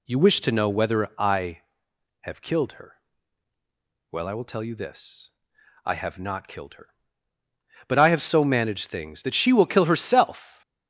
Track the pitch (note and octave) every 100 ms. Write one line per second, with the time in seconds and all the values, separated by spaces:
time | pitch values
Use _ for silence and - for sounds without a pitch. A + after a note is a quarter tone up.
0 | - B2+ F#3+ - - A2+ G#2+ G2+ A2 A2
1 | G#2 - G2+ G2 F2+ E2+ _ _ _ _
2 | _ _ - - - E3 B2+ - F#2 _
3 | _ _ _ _ _ _ _ _ _ _
4 | _ E2 F2 A2 A#2+ A2+ A2+ A2 D#2+ -
5 | - - - _ _ _ _ _ - F2
6 | F2+ - F#2+ F#2+ - - C#2+ - - _
7 | _ _ _ _ _ _ _ _ _ B2+
8 | D#3 E3 - D#3+ D3 B2 A2 F#2+ - F2+
9 | D#2 D#2 C3 - B3 B3 F3 G3 E3 D#3+
10 | - B3 - - - _ _ _